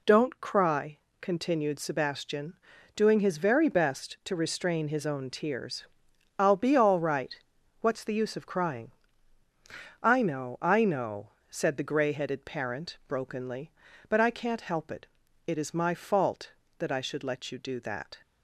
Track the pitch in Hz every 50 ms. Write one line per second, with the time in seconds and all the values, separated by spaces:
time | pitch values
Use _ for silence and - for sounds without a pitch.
0 | _ - 214 220 247 262 - _ - - - 202 185 165 151 143 - 151 147 _
1 | _ _ _ _ - - 175 165 - - 170 156 147 147 147 143 - - 156 160
2 | 151 143 143 - - - - 143 143 165 - _ _ - - - - _ _ -
3 | 208 214 220 214 196 202 165 151 165 202 233 294 330 285 - 180 160 143 135 -
4 | - - - _ _ - 202 165 165 151 - - - 180 170 160 156 147 156 151
5 | 143 151 147 139 131 127 - - - 151 135 117 123 127 - - - _ _ _
6 | _ _ _ _ _ _ _ - 196 196 202 185 - 254 294 269 226 202 190 175
7 | 165 160 147 135 127 - - - _ _ _ _ _ _ _ _ - 226 226 -
8 | - - 214 214 220 202 - 170 - - - 185 180 170 135 117 113 123 _ _
9 | _ _ _ _ _ _ _ _ _ _ _ _ _ - - - - - - _
10 | - 220 247 262 240 175 139 131 131 123 123 - - 170 196 220 226 202 156 131
11 | 120 110 104 101 104 - _ _ _ _ - - - 170 143 139 147 - 147 151
12 | 151 147 143 147 143 135 139 135 _ - - 156 131 123 120 135 170 - - _
13 | _ _ 139 131 131 _ - 127 127 127 123 131 151 - _ _ _ - - -
14 | - _ 214 214 226 240 233 - - 240 233 220 - - 180 160 - - - -
15 | - _ _ _ _ _ _ _ _ - 165 151 151 - - 165 170 175 170 -
16 | - - 208 196 175 131 - _ - - _ _ _ _ _ _ 170 151 139 131
17 | 127 - - 143 135 131 127 - - - 131 127 - 135 131 120 - 117 104 80
18 | 65 _ - - _ _ _ _